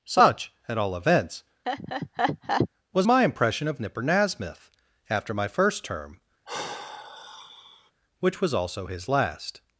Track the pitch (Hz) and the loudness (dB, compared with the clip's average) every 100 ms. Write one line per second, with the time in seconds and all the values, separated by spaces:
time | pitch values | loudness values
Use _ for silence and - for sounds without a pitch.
0 | - - 214 113 - _ - 110 101 90 | 0 6 6 6 -10 _ -4 0 0 0
1 | 110 170 85 - _ _ - 262 - 254 | 4 2 2 -12 _ _ -8 -8 -8 -10
2 | - - 240 151 - 202 - _ _ 185 | -8 -2 -2 -2 -4 -2 -2 _ _ 0
3 | 202 254 208 - 113 - 151 139 104 - | 4 4 4 2 0 0 -4 -4 -8 -4
4 | 131 185 202 - 90 76 _ _ _ _ | 0 2 2 -2 -10 -12 _ _ _ _
5 | _ 104 - 104 101 - 202 - - 85 | _ -2 -2 -4 -2 2 2 2 -8 -10
6 | 73 80 _ _ - - - - - - | -10 -18 _ _ -12 -10 -8 -12 -14 -16
7 | - - - - - - - _ _ _ | -18 -20 -20 -20 -20 -20 -20 _ _ _
8 | _ _ 185 - 180 113 90 - 92 92 | _ _ -2 0 0 0 -2 -6 -10 -10
9 | 90 139 98 76 - - _ | 0 0 0 -4 -14 -16 _